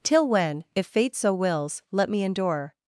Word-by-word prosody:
Till 315 0 +5
when, 165 - +1
if 190 -2 0
fate 240 +5 0
so 205 -5 +2
wills, 165 -6 -2
let 195 +1 +1
me 205 -2 0
endure.' 175 -7 -2
190 Hz, 185 wpm, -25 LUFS, 160-210 Hz, -, Till